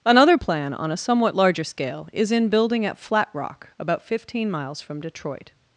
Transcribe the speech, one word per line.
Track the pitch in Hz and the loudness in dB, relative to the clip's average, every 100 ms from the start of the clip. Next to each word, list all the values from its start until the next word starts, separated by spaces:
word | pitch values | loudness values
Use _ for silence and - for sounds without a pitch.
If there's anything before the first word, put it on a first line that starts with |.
Another | 233 247 294 | 6 6 8
plan | 339 - 156 143 | 4 2 -4 -4
on | 131 156 | -6 -6
a | 160 | -4
somewhat | - 240 226 | 0 2 2
larger | 180 190 165 | 4 2 2
scale | 160 - 135 151 156 | -6 -6 -8 -8 -10
is | - 208 | -4 0
in | 233 226 | 0 2
building | 214 226 233 202 | 2 0 -2 -4
at | - | -6
Flat | - 214 - | -4 -2 -2
Rock, | 147 135 - - - | -6 -10 -12 -20 -10
about | 156 170 - | -4 -4 -4
fifteen | 226 - 233 220 | -8 -6 -6 -4
miles | 160 135 147 | -4 -6 -10
from | - 147 | -12 -10
Detroit. | 160 - 151 131 - _ _ | -10 -10 -10 -10 -16 _ _